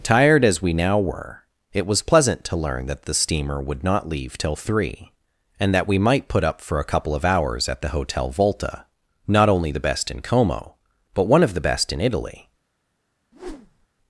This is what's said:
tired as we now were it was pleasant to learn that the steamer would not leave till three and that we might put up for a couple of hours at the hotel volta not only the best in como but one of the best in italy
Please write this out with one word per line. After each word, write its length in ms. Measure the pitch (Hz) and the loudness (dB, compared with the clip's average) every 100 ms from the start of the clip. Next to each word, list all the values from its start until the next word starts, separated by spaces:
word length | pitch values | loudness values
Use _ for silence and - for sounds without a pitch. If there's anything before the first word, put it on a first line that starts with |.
tired 400 | - 117 143 156 | 2 4 6 6
as 180 | 120 90 | 4 2
we 120 | 92 | 0
now 260 | 82 90 104 | 0 2 0
were 420 | 92 - - - _ _ _ | 0 -6 -14 -18 _ _ _
it 120 | 98 | -4
was 160 | 92 104 | -2 -2
pleasant 420 | - 165 131 85 | 4 4 4 -2
to 120 | - 87 | -4 -4
learn 300 | 78 64 65 | -4 -4 -6
that 160 | 71 | -8
the 100 | - | -6
steamer 480 | 76 - 80 71 71 | -4 -2 -2 -2 -4
would 220 | 67 69 | -6 -4
not 260 | 92 101 80 | -2 -2 -2
leave 280 | 76 64 - | -8 -8 -6
till 180 | 80 | -6
three 560 | 76 - 110 80 - - _ _ _ _ _ | -4 -2 -2 -2 -6 -20 _ _ _ _ _
and 160 | 98 | 0
that 120 | 95 87 | 2 2
we 120 | 98 | 2
might 280 | 107 139 - | 4 2 0
put 160 | 107 | 0
up 160 | 80 - | 0 -4
for 200 | - 76 | -4 -4
a 60 | |
couple 280 | - 80 76 | 0 -2 -2
of 100 | 73 | -2
hours 460 | 87 92 71 58 - | 0 2 0 -2 -4
at 120 | 67 | -4
the 80 | 73 | -4
hotel 400 | 78 65 - 65 | -4 -4 -4 -4
volta 560 | 67 101 95 - - _ _ _ _ - | 2 0 0 -8 -10 _ _ _ _ 0
not 220 | 104 104 | 4 6
only 220 | 92 80 | 4 0
the 120 | 71 | -2
best 280 | 76 65 - | -2 -2 -6
in 120 | 64 | -8
como 540 | - 120 104 58 - _ _ _ _ | 0 2 2 -2 -10 _ _ _ _
but 120 | - 95 | -4 2
one 160 | 151 | 4
of 100 | 151 | 4
the 80 | 87 | 0
best 300 | 71 64 - | -2 -2 -4
in 100 | 69 | -2
italy 480 | 117 95 53 - _ _ _ _ _ _ _ _ _ 254 370 285 208 _ _ _ | -2 -2 -8 -14 _ _ _ _ _ _ _ _ _ _ -14 -14 -20 _ _ _